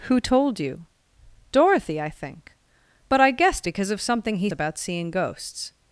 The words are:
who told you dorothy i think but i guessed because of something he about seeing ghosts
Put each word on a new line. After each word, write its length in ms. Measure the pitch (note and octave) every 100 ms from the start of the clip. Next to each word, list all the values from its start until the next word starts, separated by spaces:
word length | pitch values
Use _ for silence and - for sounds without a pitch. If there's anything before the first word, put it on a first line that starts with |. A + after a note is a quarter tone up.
who 140 | - B3+
told 400 | - B3+ C#4 G#3+
you 260 | C#3 D3+ E3 _ _ _ - - _
dorothy 500 | C4 F4 F4+ - D#3
i 80 | D3+
think 440 | - C#3+ D#3 - _ _ _ _ _ _
but 140 | C4+
i 80 | C4+
guessed 380 | B3+ F4+ -
because 280 | F3+ E3 G3
of 100 | G#3
something 360 | - A#3 A3+ G#3
he 120 | G3+
about 260 | D#3+ D#3 -
seeing 340 | - F3 E3+
ghosts 600 | F3+ D3 - - - - _ _